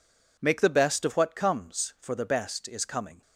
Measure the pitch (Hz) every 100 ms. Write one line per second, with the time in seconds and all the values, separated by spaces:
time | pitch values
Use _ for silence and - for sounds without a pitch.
0 | _ _ _ _ 147 156 190 143 143 -
1 | 156 - 160 - 196 143 85 - - _
2 | - 120 113 131 110 - - 113 - 131
3 | 98 82 _